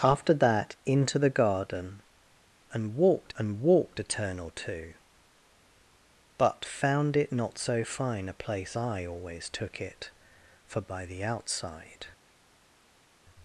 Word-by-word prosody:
After 140 +5 +6
that 115 -9 +3
into 135 +1 +4
the 145 -1 +6
garden, 95 -4 0 0.7
and 110 0 -4
walked 180 +1 +4
and 105 -1 -4
walked 170 -7 +5
a - - -2
turn 100 -6 -3
or 85 -2 -10
two, 80 0 -9 1.4
but - - +3
found 145 +1 +1
it 145 0 +3
not 115 -5 -2
so 120 -3 0
fine 115 -5 -4
a 95 - -8
place 100 0 -6
I 115 -6 -3
always 85 -1 -9
took - - -7
it - - -9 0.6
for - - -4
by 95 -1 -9
the 95 +2 -10
outside. 115 0 -5
110 Hz, 130 wpm, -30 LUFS, 95-135 Hz, 1.4 s, After